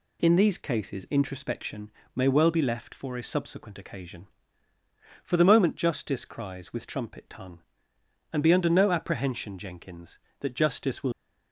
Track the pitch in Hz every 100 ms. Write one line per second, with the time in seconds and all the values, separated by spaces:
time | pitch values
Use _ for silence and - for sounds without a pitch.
0 | _ _ 170 170 208 - - 117 - 101
1 | - 139 139 - - - - 107 104 _
2 | _ - 131 135 160 165 131 117 - -
3 | 135 123 - 147 143 110 - 101 - 101
4 | 87 101 98 _ _ _ _ _ _ _
5 | _ - - 170 180 220 175 - 170 -
6 | - 131 - - 101 92 90 117 - 139
7 | 117 - _ - 95 87 _ _ _ _
8 | _ _ _ 156 156 180 170 175 202 175
9 | - 135 135 120 - 95 98 87 - 87
10 | 85 - _ _ 135 127 156 - 139 -
11 | 131 - _ _ _